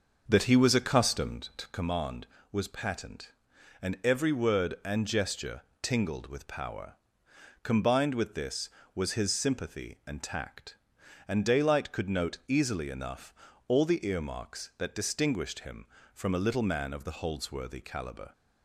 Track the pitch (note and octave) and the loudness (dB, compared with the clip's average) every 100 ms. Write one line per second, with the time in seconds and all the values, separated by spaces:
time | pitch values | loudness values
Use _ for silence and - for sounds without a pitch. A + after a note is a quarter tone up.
0 | _ _ - G2+ - B2+ B2+ B2 - C3 | _ _ 4 4 8 8 8 6 4 4
1 | A2 - B1 A#1+ - - - - F2 F2 | 4 0 -4 -6 -12 -14 -10 -4 -2 -2
2 | C#2 B1 - - _ G2+ F#2+ - G#2+ F#2 | -4 -8 -14 -20 _ -6 -6 -4 -4 -4
3 | A2 - - _ _ _ - - F#2 F#2+ | -10 -16 -18 _ _ _ -20 -8 -6 0
4 | A#2+ B2+ D#3 C#3 A#2 G2+ F2 - F#3+ G#2 | 2 4 2 2 4 4 2 -2 -2 0
5 | A2 A3 F#2+ - C2 A#1+ _ _ - A#3 | 2 2 0 -4 -8 -10 _ _ -2 0
6 | F#2 C2 C2+ C#2 - - B1+ G#1 G1+ - | 0 -2 -8 -12 -10 -8 -8 -8 -14 -18
7 | _ _ _ - - _ - A2+ A2 C3 | _ _ _ -20 -20 _ 0 4 4 4
8 | D3 B2 G#2 D#2+ C#2 - - - - - | 2 0 -2 -2 -6 -6 -10 -14 -12 -4
9 | F#2 - G2+ - C#3 C3 D#2+ C#2+ A#1+ A1+ | -2 0 0 0 0 -2 -4 -10 -12 -14
10 | - D2 - E2 - - - - _ _ | -12 -10 -6 -6 -8 -12 -20 -20 _ _
11 | - - - G2+ G#2 C3 D3+ D3 - - | -20 -20 -2 0 4 4 6 2 2 -4
12 | F#2+ F#2+ E2+ - - C#3 C3+ F#2+ C#2+ C2 | -2 0 0 -4 0 2 2 -2 -4 -6
13 | C2 C2 - _ - _ - B2+ D#3+ F3 | -8 -8 -14 _ -20 _ 2 2 4 2
14 | G2+ F#2 D2 B1+ A#1 - - - F2+ - | 0 -2 -2 -8 -10 -14 -14 -6 -6 -4
15 | - - D3+ G#2 C#2 - - A1+ - - | -4 0 0 0 -4 -8 -12 -14 -16 -20
16 | - - G2 F2+ G#2 B2 G#2+ D#2 C#2 C#2+ | -20 -4 0 2 2 2 0 0 -4 -6
17 | C#2+ - E2+ D2 - C#2 B1+ C2 - D2 | -8 -6 -4 -4 -6 -8 -8 -10 -10 -8
18 | B1 A1 G1+ _ _ _ | -8 -12 -16 _ _ _